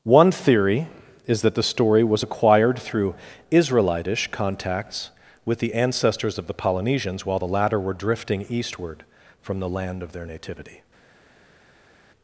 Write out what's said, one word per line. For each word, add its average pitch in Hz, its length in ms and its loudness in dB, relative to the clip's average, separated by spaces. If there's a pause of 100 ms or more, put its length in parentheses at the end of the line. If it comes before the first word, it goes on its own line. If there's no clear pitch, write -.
One 151 280 8
theory 117 560 2 (400)
is 113 160 0
that 110 120 2
the 117 80 0
story 110 400 2
was 107 200 0
acquired 113 560 4
through 101 380 -4 (340)
Israelitish 110 760 2
contacts 98 840 -6 (340)
with 117 160 -2
the 110 140 -2
ancestors 117 640 0
of 85 80 -10
the - 80 -8
Polynesians 95 720 -4
while 95 140 -2
the 95 80 -4
latter 101 340 0
were 95 140 -4
drifting 101 540 -4
eastward 90 560 -8 (360)
from 95 200 -8
the 92 80 -4
land 92 340 -6
of 85 100 -12
their 85 140 -12
nativity. - 640 -16 (1400)